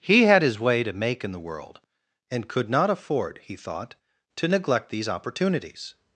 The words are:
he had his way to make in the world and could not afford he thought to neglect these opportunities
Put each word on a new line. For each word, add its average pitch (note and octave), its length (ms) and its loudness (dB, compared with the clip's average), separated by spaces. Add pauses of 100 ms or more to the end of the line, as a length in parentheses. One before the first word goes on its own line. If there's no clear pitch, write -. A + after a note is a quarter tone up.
he A#3 220 6
had G3+ 180 8
his A#2+ 180 0
way A#2+ 240 2
to G#2 100 -4
make A2+ 300 -4
in G2 80 -6
the F#2 80 -8
world E2 400 -12 (520)
and A#2+ 180 -6
could A#2+ 200 -4
not D3+ 200 2
afford C3 540 -4
he G2+ 120 -12
thought F2+ 400 -10 (400)
to - 120 -4
neglect F3 420 0
these G#2+ 180 -6
opportunities A2 840 -4 (220)